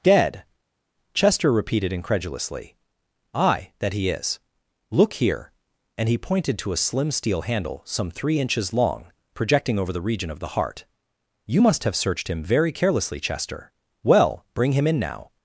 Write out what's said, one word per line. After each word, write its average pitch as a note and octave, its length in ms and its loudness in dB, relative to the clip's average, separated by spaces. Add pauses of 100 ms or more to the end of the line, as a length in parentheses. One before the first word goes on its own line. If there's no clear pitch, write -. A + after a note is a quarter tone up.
"Dead!" E3+ 420 4 (680)
Chester G3 380 2
repeated G2+ 400 0
incredulously. E2 800 -4 (600)
"Aye, C3+ 440 0
that G2+ 140 -2
he F#2+ 180 0
is. - 300 -6 (500)
Look F3 240 2
here;" D#2 380 -2 (440)
and A2+ 120 -2
he A#2 100 2
pointed E3 400 -2
to G2 140 -4
a E2+ 40 -2
slim C#3 360 -2
steel F#2 300 -2
handle E2 420 -4
some F#2 260 -4
three D3+ 300 -2
inches A#2+ 320 -2
long, G#2 400 0 (240)
projecting A#2 420 0
over F#2 140 -2
the E2+ 100 -4
region F#2+ 300 -4
of D#2 80 -10
the E2 140 -8
heart. C#2 320 -4 (600)
"You D3 160 2
must A3+ 240 4
have G#2 120 0
searched - 320 -2
him E2 160 -4
very C#3 280 2
carelessly, D#3 480 -2
Chester. - 540 -8 (320)
Well, A2+ 500 4
bring C3+ 180 2
him C#3+ 140 2
in D#3 140 0
now." C2 300 -8 (140)